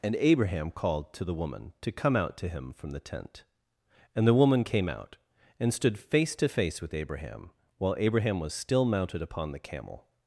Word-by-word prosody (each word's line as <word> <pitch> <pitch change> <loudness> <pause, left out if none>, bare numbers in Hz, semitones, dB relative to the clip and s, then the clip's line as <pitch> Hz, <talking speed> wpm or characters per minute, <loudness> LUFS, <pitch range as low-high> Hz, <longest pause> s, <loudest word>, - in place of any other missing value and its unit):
And 105 +1 0
Abraham 100 - +3
called 75 -2 -3
to 95 - -7
the 90 - -3
woman 80 -5 -7
to - - -4
come - - +1
out - - 0
to - - -6
him 65 -2 -9
from 75 - -12
the 70 - -8
tent, - - -12 0.7
and 110 +1 +4
the 115 - +9
woman 130 -2 +7
came 105 -5 0
out, 85 - -8 0.4
and 120 0 +2
stood 120 -2 +1
face 155 +7 +2
to 150 - +2
face 85 - -1
with 85 -1 -9
Abraham, 75 -2 -8 0.3
while 95 0 0
Abraham 110 -3 +2
was 75 0 -6
still 130 -1 +2
mounted 90 -6 -1
upon 80 -3 -7
the 70 - -11
camel. - - -12
95 Hz, 200 wpm, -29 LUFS, 80-120 Hz, 0.7 s, the